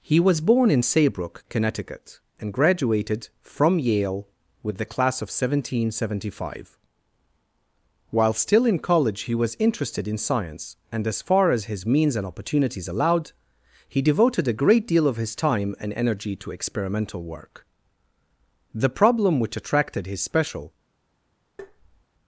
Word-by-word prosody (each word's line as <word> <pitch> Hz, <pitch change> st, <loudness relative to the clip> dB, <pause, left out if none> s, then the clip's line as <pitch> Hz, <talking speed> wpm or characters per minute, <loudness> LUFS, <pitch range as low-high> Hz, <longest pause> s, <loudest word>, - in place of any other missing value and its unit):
He 160 Hz, 0 st, +3 dB
was 175 Hz, -2 st, +4 dB
born 235 Hz, +7 st, +5 dB
in 130 Hz, -, +4 dB
Saybrook, 125 Hz, -, +1 dB
Connecticut, 110 Hz, -1 st, -5 dB, 0.2 s
and 105 Hz, -2 st, -7 dB
graduated 115 Hz, -, +1 dB
from 165 Hz, +5 st, +2 dB
Yale 100 Hz, -6 st, -1 dB, 0.4 s
with 105 Hz, -3 st, -5 dB
the 110 Hz, -, -3 dB
class 130 Hz, +2 st, -1 dB
of -, -, -7 dB
seventeen 125 Hz, -4 st, -1 dB
seventy 105 Hz, -2 st, -5 dB
five. -, -, -9 dB, 1.3 s
While 110 Hz, 0 st, +3 dB
still 215 Hz, -, +3 dB
in 210 Hz, -8 st, +3 dB
college 145 Hz, -, +1 dB
he 120 Hz, -2 st, -3 dB
was 115 Hz, -1 st, -1 dB
interested 220 Hz, -, -1 dB
in 105 Hz, 0 st, -3 dB
science 105 Hz, -, -4 dB
and 110 Hz, -1 st, -3 dB
as 110 Hz, -, -2 dB
far 190 Hz, -1 st, +4 dB
as 115 Hz, -4 st, 0 dB
his 105 Hz, -5 st, -7 dB
means 145 Hz, +3 st, +3 dB
and 105 Hz, -3 st, -3 dB
opportunities 100 Hz, -, -2 dB
allowed, 160 Hz, -, 0 dB, 0.6 s
he 135 Hz, -, 0 dB
devoted 210 Hz, -, +3 dB
a 120 Hz, +1 st, -1 dB
great 220 Hz, +8 st, +5 dB
deal 165 Hz, -3 st, +3 dB
of 130 Hz, -5 st, 0 dB
his 110 Hz, -1 st, -4 dB
time 100 Hz, -10 st, 0 dB
and 105 Hz, -1 st, -5 dB
energy 105 Hz, -3 st, -2 dB
to -, -, -11 dB
experimental 100 Hz, -2 st, -4 dB
work. 80 Hz, -2 st, -14 dB, 1.1 s
The 130 Hz, +5 st, +1 dB
problem 200 Hz, -, +3 dB
which 110 Hz, -, -3 dB
attracted 145 Hz, -10 st, -1 dB
his 100 Hz, -1 st, -6 dB
special 160 Hz, -1 st, -2 dB
120 Hz, 145 wpm, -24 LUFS, 105-155 Hz, 1.3 s, born